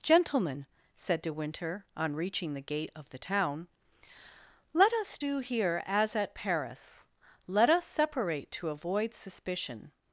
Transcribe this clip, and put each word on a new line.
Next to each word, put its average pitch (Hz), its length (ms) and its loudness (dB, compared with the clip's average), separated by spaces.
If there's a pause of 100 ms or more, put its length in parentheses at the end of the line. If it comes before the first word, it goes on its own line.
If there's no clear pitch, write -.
"Gentlemen," 208 600 4 (300)
said 165 260 0
De 165 100 -2
Winter, 156 540 -4 (100)
on 156 200 -2
reaching 165 400 -4
the 139 120 -8
gate 151 280 -4
of 151 160 -16
the 127 80 -12
town, 175 480 -2 (1040)
"let 392 200 8
us 453 260 -2
do 285 240 -2
here 208 460 0
as 214 280 0
at 208 220 -2
Paris, 143 680 -4 (440)
let 208 200 6
us 339 160 4
separate 220 680 -2
to - 160 -4
avoid 190 440 -2
suspicion. - 760 -8 (220)